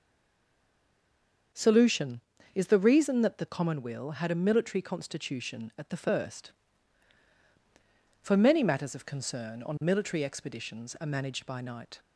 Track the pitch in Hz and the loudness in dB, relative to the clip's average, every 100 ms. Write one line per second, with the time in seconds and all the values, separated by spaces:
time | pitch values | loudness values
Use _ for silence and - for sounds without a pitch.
0 | _ _ _ _ _ _ _ _ _ _ | _ _ _ _ _ _ _ _ _ _
1 | _ _ _ _ _ - 226 220 240 - | _ _ _ _ _ 2 6 8 6 2
2 | 143 120 _ _ - 190 180 208 208 294 | -6 -8 _ _ -10 -6 2 6 8 6
3 | 294 247 214 - 165 - 170 151 120 113 | 4 2 0 -2 -10 -2 -2 -2 -6 -8
4 | 135 139 170 170 190 226 226 190 - 175 | -10 -4 -2 0 2 2 0 -6 -6 -10
5 | - 160 - 131 - 117 113 - - 180 | -8 -10 -6 -8 -8 -10 -12 -12 -10 -6
6 | - 180 92 - - _ _ _ _ _ | -2 -2 -2 -12 -20 _ _ _ _ _
7 | _ _ _ _ _ _ _ _ _ _ | _ _ _ _ _ _ _ _ _ _
8 | _ _ - 202 233 330 208 139 139 139 | _ _ 2 6 6 6 2 0 -4 -10
9 | - 139 - 127 110 117 123 151 160 196 | -10 -8 -6 -8 -8 -10 -8 -2 0 0
10 | 202 165 139 - 147 117 - 110 120 - | 0 -4 -4 -6 -12 -10 -12 -12 -14 -8
11 | 156 139 135 131 - 127 123 120 - - | -4 -4 -4 -8 -10 -10 -10 -12 -14 -20
12 | _ | _